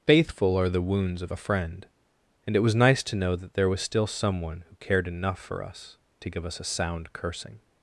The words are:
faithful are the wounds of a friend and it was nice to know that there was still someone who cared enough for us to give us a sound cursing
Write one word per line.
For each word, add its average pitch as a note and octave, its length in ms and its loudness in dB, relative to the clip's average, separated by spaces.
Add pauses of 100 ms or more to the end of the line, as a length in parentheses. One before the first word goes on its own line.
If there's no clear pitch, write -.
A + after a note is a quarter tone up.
faithful D3+ 500 4
are F#2 120 2
the F2+ 120 2
wounds F2+ 400 0
of F2 120 -6
a F#2+ 60 -4
friend F2+ 500 -4 (600)
and G#2+ 80 -2
it G#2 60 6
was A2+ 140 4
nice B2 280 6
to - 140 -6
know F2+ 180 0
that F2+ 200 -10
there F#2+ 140 4
was F#2+ 120 0
still G#2+ 260 0
someone F2 640 -4
who - 80 -20
cared F#2 300 0
enough F2 320 -4
for F#2 240 -8
us - 360 -16 (220)
to F#2 100 -8
give E2+ 140 -8
us E2+ 160 -8
a - 40 -14
sound E2+ 480 -4
cursing - 460 -8 (240)